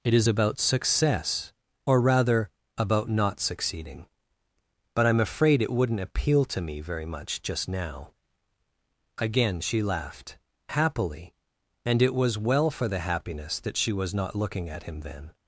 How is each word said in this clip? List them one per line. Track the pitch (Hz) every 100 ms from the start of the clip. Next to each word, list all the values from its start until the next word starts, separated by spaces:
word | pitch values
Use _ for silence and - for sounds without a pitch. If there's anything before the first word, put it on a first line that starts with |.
It | 120
is | 117 113
about | 104 107 -
success, | - 127 - - 156 98 - - - _ _ _
or | - 127
rather | 123 131 123 117 104 _ _ -
about | 104 107 107
not | 107 101 -
succeeding. | - 90 - 85 80 - - _ _ _ _ _ _ _ _
But | -
I'm | 117 113
afraid | 110 - 156 143
it | 110
wouldn't | 120 127 110
appeal | 98 - - 147
to | 131 -
me | 82 76
very | 78 82
much | 80 76 73 -
just | - 82 -
now," | 92 85 73 71 _ _ _ _ _ _ _ _ _ _ -
again | 113 117 117 87
she | - 113
laughed, | 101 85 71 - - - _ _ -
happily, | 147 160 135 90 73 87 _ _ _ _ _
and | 120 120
it | 127
was | 131 123 107
well | 110 135 156
for | - 117
the | 92
happiness | 85 87 - 76 76 -
that | - -
she | -
was | 98 92
not | 101 95
looking | 104 104 98 85
at | 78
him | - 76
then. | 73 73 76 _